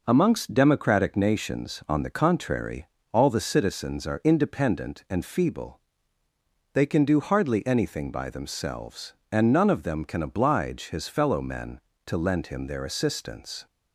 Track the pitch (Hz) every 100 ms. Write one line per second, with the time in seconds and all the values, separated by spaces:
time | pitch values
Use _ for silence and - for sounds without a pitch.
0 | - 127 202 226 - 107 143 139 - 101
1 | 92 104 101 107 - 60 64 - - 76
2 | 64 - 156 175 - 62 57 60 - _
3 | _ 107 139 107 - 156 98 - 69 71
4 | 76 71 151 160 143 - 139 76 64 73
5 | _ 92 - - 170 69 57 - _ _
6 | _ _ _ _ _ _ _ 131 143 156
7 | 139 151 - 202 156 110 127 123 92 80
8 | 69 65 65 69 69 - 76 60 58 -
9 | - _ _ 107 113 147 208 127 80 78
10 | 76 87 76 95 135 135 65 64 - 82
11 | - - 147 80 65 64 58 62 _ _
12 | - 87 87 90 76 65 67 69 67 -
13 | 151 - - 55 - - - _ _